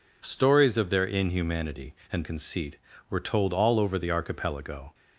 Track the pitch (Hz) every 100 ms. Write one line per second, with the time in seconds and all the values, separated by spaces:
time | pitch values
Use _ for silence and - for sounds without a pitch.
0 | _ _ - - 135 143 135 110 95 95
1 | 95 98 92 90 82 82 78 76 67 -
2 | - 87 76 80 - 92 73 - _ -
3 | _ 92 - 107 98 87 110 113 101 92
4 | 85 85 80 - 87 71 71 71 71 _
5 | _